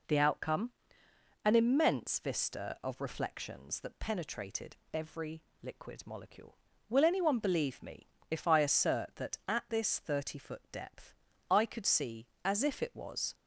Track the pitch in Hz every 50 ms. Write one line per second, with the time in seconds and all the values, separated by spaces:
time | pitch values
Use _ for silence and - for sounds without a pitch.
0 | _ - 151 143 147 151 - _ - 170 156 165 220 247 _ _ _ _ - _
1 | _ _ _ _ _ _ _ _ _ 214 220 233 233 240 254 294 320 233 151 120
2 | - - - - _ 143 120 - - - - - 101 101 - - - 131 - -
3 | 143 127 - - - - _ - - - - 69 67 73 - - - 120 _ _
4 | - 208 214 185 156 - - - 101 98 - - 104 - - _ _ _ - 160
5 | 156 156 - 165 160 156 160 160 _ _ _ _ - 127 - _ - 123 110 -
6 | - 110 110 101 95 - - - - - - _ _ _ _ _ _ _ 220 269
7 | 302 330 359 392 349 320 269 226 - 196 180 165 151 135 - - - 90 78 -
8 | - _ _ _ - _ - - - 175 160 156 151 143 - - - 170 139 117
9 | 98 - _ - 135 113 - - _ - 208 240 - _ 226 220 220 - - -
10 | _ - 147 143 139 - - 139 - - 120 - _ _ - 95 - - _ -
11 | - - - _ _ _ _ _ _ _ 185 208 226 226 - 226 196 - - -
12 | 143 120 113 113 117 _ _ _ _ 190 202 208 247 294 - - - - _ -
13 | - 95 - - - - - _ _